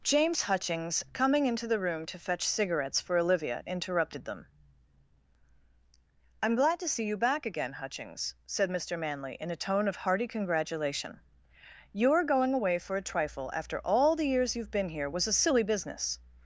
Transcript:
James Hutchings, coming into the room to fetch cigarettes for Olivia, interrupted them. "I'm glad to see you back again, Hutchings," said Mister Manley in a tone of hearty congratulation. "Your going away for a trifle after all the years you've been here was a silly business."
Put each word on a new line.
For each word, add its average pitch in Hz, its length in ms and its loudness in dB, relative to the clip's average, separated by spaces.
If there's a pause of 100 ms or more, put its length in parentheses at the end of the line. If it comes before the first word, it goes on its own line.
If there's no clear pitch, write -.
James 311 380 2
Hutchings, 170 640 -2 (100)
coming 269 320 4
into 233 220 0
the 220 100 2
room 170 300 -2
to - 100 -10
fetch 180 260 -2
cigarettes 165 560 0
for 175 200 2
Olivia, 170 480 2
interrupted 175 580 -2
them. 101 220 -10 (1900)
"I'm 226 140 2
glad 302 240 4
to 349 80 -6
see 233 180 -2
you 208 120 -2
back 262 280 0
again, 160 260 -4
Hutchings," 120 640 -8 (140)
said 190 240 0
Mister 175 260 -4
Manley 143 380 -4
in 170 160 -6
a 165 140 -6
tone 202 220 2
of 190 100 -2
hearty 196 300 0
congratulation. 160 920 -2 (760)
"Your 269 300 4
going 269 320 4
away 185 240 2
for 190 160 -4
a 190 120 -2
trifle 147 460 -2
after 160 240 -4
all 269 380 4
the 311 120 0
years 254 280 2
you've 233 160 -6
been 196 180 0
here 151 180 -4
was 170 200 -2
a 214 60 0
silly 262 280 4
business." 196 560 -2 (280)